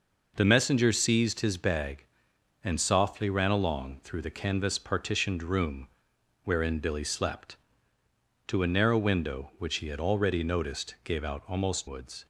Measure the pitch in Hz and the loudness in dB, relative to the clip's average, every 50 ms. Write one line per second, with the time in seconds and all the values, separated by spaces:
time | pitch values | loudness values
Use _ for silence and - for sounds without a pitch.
0 | _ _ _ _ _ _ _ - 104 98 113 131 - - 147 117 123 117 104 - | _ _ _ _ _ _ _ 4 6 6 8 6 6 2 2 4 4 2 2 2
1 | - - 117 113 117 107 - - - 107 95 87 - 101 85 78 73 69 71 - | 2 2 4 4 4 2 0 0 -2 -2 -2 0 0 0 0 0 -2 -4 -8 -12
2 | _ _ _ _ _ _ _ _ _ _ _ _ - 95 80 76 - - 101 92 | _ _ _ _ _ _ _ _ _ _ _ _ -4 -4 -2 -2 2 2 4 4
3 | 101 98 - - 107 101 95 98 95 98 104 101 95 85 76 69 65 67 67 67 | 4 2 0 -4 -4 0 0 2 2 2 2 2 2 0 -2 -2 -6 -8 -12 -16
4 | _ - - 82 73 80 - - - 101 98 98 98 98 - - - - 98 92 | _ -8 -8 -6 -6 -6 -8 -4 -4 -2 0 0 0 -2 -2 -4 -2 -2 -2 -2
5 | - - 107 - - 101 95 82 82 85 95 95 87 78 71 67 67 - _ _ | -2 -2 -2 -2 -2 -2 -2 -4 -2 -2 0 0 0 0 -4 -8 -12 -16 _ _
6 | _ _ _ _ _ _ _ _ _ 101 87 82 82 82 80 78 80 82 76 76 | _ _ _ _ _ _ _ _ _ 0 0 2 2 0 -2 -2 -2 -2 -4 -2
7 | 73 - - - 95 78 69 - - - - _ _ _ _ _ _ _ _ _ | -4 -6 -4 -2 -4 -4 -4 -8 -16 -20 -20 _ _ _ _ _ _ _ _ _
8 | _ _ _ _ _ _ _ _ _ - - 98 90 87 87 98 107 113 117 113 | _ _ _ _ _ _ _ _ _ -2 0 0 2 2 4 4 4 4 4 4
9 | 101 104 98 90 76 73 69 65 71 - - _ 87 80 - - 82 76 73 71 | 4 4 2 2 0 -2 -6 -8 -10 -12 -10 _ -6 -4 -4 -4 -6 -6 -6 -2
10 | 80 92 107 98 104 95 87 85 82 82 87 87 80 71 69 - - - - _ | 0 0 2 2 2 2 2 0 0 0 0 0 -2 -2 -6 -8 -10 -12 -14 _
11 | _ - 87 78 71 76 71 73 - - 92 95 95 95 92 - - - 67 65 | _ -4 -4 -2 -2 -4 -6 -8 -8 -6 -4 -2 0 0 -2 -4 -6 -8 -12 -12
12 | 65 - - - - | -12 -14 -18 -18 -16